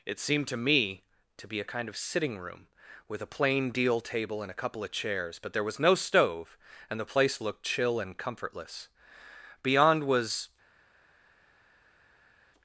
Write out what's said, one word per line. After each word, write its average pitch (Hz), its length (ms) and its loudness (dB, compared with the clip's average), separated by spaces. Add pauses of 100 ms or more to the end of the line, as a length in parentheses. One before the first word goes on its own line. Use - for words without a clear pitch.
It 107 140 -8
seemed 143 300 0
to 127 80 -4
me 117 460 0 (340)
to - 100 -18
be 104 120 -4
a 101 60 -4
kind 120 240 -6
of 104 80 -12
sitting 139 420 -4
room, 87 280 -12 (400)
with 107 140 -8
a 104 60 -8
plain 135 440 2
deal 120 280 2
table 110 420 -4
and 98 100 -8
a - 100 -8
couple 117 220 -4
of 95 80 -8
chairs, 92 480 -4
but 101 140 -10
there 107 100 0
was 104 160 -4
no 170 160 6
stove, 101 640 2 (320)
and 110 100 -4
the 107 60 -4
place 135 360 2
looked 104 220 -4
chill 120 360 0
and 92 180 -6
comfortless. - 680 -8 (760)
Beyond 147 420 6
was 123 460 0 (2250)